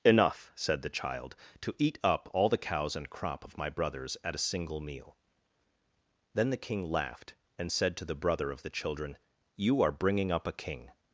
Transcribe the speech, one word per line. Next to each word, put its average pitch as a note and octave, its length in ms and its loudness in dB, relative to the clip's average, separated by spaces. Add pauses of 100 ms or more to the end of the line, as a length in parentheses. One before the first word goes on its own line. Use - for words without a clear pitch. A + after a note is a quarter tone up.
"Enough," A2 520 6
said D2 260 0
the D2 80 -4
child, C2 460 -6 (260)
"to - 160 -6
eat D3 260 0
up F2 300 2
all G2 160 4
the A2+ 80 4
cows D2+ 380 -2
and D2+ 140 -6
crop D#2+ 340 -6
of - 140 -16
my D2+ 120 -2
brothers C#2 540 -4
at E2+ 100 -4
a D#2 60 -6
single D#2 420 -4
meal." D2 340 -10 (1160)
Then A2+ 160 2
the B2+ 80 -2
king G2 320 -4
laughed, D2 460 -4 (220)
and F2 140 -4
said F#2 280 0
to F2 80 -8
the D#2 100 -4
brother D2+ 360 0
of C#2 100 -10
the - 80 -8
children, D2 480 -6 (380)
"You A#2 260 2
are D#2 100 6
bringing F#2+ 400 2
up E2 160 0
a E2+ 60 -4
king." - 380 -10 (220)